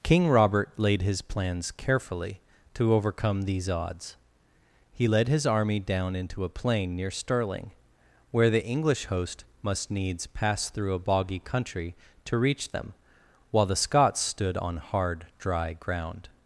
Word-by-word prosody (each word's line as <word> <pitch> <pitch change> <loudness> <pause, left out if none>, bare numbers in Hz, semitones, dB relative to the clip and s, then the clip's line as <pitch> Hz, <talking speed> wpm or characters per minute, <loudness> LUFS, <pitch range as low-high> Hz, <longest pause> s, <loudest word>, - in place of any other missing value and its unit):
King 170 +1 +6
Robert 105 -5 +6
laid 100 -3 +3
his 95 -1 0
plans 90 -4 -4
carefully 100 -8 -2 0.3
to 115 -2 +3
overcome 105 -2 +1
these 95 -1 -2
odds. 85 -2 -5 0.8
He 120 - +2
led 110 +1 +4
his 155 +1 +3
army 105 -5 +2
down 95 -1 -2
into 90 +1 -5
a - - -3
plain 100 -7 -1
near 95 +1 -4
Stirling, 115 +1 -2 0.6
where 115 0 +6
the 115 0 +3
English 140 +1 0
host 90 -2 -4 0.2
must 100 0 -3
needs 95 -3 -3
pass 105 -1 -1
through 100 -3 -2
a - - -2
boggy 95 0 0
country 90 -9 -5 0.3
to 120 - 0
reach 135 +2 +1
them, - - -8 0.6
while 105 -1 +5
the 95 0 -1
Scots 145 +7 +5
stood 95 -3 -1
on 85 -1 -4
hard, 85 0 -3
dry 85 -4 -2
ground. 85 0 -7
100 Hz, 155 wpm, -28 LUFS, 90-110 Hz, 0.8 s, King